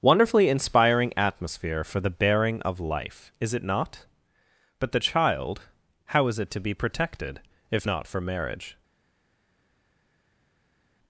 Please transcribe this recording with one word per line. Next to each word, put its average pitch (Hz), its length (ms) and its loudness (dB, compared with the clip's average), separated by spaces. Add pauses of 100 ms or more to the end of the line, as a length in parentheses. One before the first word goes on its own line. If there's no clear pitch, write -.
Wonderfully 196 460 6
inspiring 120 640 4
atmosphere 85 680 -2
for - 160 -4
the 95 100 0
bearing 107 500 2
of 92 200 -4
life, 76 580 -8
is 110 140 -4
it 120 100 -4
not? 101 440 -4 (760)
But 127 120 -4
the 123 80 0
child, 98 600 0 (460)
how 139 220 2
is 113 100 -2
it 101 140 -6
to 104 80 -8
be 101 140 -4
protected, - 680 -6 (280)
if 110 160 -2
not 92 240 -4
for - 140 -8
marriage? 90 580 -8 (2250)